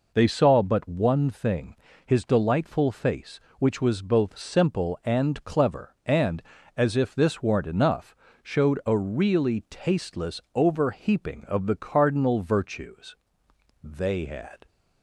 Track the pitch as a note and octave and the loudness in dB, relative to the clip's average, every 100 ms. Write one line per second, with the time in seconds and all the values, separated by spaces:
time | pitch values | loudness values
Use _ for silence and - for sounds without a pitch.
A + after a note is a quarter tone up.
0 | _ A2 A#2 - D3 B2+ F#2+ G#2 - F2 | _ 2 2 4 6 6 4 -2 -2 -2
1 | A2+ C#3 C#3+ - A#2+ F2 C2 - _ - | 0 2 0 -2 -4 -4 -8 -20 _ -20
2 | - B2 - A#2+ A2 C#3 - - C#3+ - | -2 -2 2 2 2 0 -2 -2 -2 0
3 | C3 D2+ - - _ _ C3+ - B2 G2+ | -4 -4 -12 -20 _ _ -2 2 -2 -2
4 | F#2+ A#2 G#2 - - F3 E3+ G2 F2 F2 | 0 0 0 -6 -2 2 2 0 -4 -4
5 | - A#2+ C#3+ C#3+ - - B2+ D2 - _ | -2 0 -2 -4 -4 0 0 -2 -16 _
6 | - D#3 D3 E2 - - - - A#2+ A#2 | -2 0 0 -4 -10 -20 -14 -2 0 0
7 | B2+ - D#3 - A2+ G#2 D#2+ F2 D3 G2+ | -2 0 0 0 0 0 0 0 0 0
8 | - _ _ _ - - C#3+ C#3+ - A2 | -8 _ _ _ -6 0 2 0 0 0
9 | G2 A#2 G3+ F3+ C3+ A2 - - - F#3+ | 0 0 0 2 0 -2 -6 -8 -2 -2
10 | - - E2 - _ A#2+ E3 D#3 C#3 - | -4 -8 -8 -8 _ 0 2 2 -2 -2
11 | - G#3 - - - G2+ G2 G2+ - D3 | -2 -2 -2 -12 -4 -4 -2 -4 0 2
12 | D3 C#3+ C3 A#2+ F2 G#2 F#2 - B1 - | 2 2 0 0 0 -2 -2 -12 -16 -18
13 | - - _ _ _ _ _ _ D2+ D2+ | -20 -20 _ _ _ _ _ _ -18 -4
14 | F#2 F#2+ D2 C#2 A1+ - _ _ _ _ | -2 -2 -6 -10 -14 -20 _ _ _ _